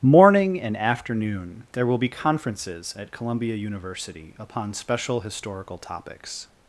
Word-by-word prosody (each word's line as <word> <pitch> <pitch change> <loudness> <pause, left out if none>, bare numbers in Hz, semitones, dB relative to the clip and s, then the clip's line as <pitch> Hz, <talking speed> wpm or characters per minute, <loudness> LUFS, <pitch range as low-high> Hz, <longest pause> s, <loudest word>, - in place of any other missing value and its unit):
Morning 190 +6 +9
and 110 -7 -4
afternoon 110 -3 -3
there 125 0 +1
will 125 0 +2
be 125 - +1
conferences 110 - -3
at 100 +1 -12
Columbia 120 -1 -3
University 95 -5 -8
upon 110 -1 -7
special 120 +3 -2
historical 100 -3 -9
topics. - - -11
110 Hz, 125 wpm, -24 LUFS, 100-125 Hz, -, Morning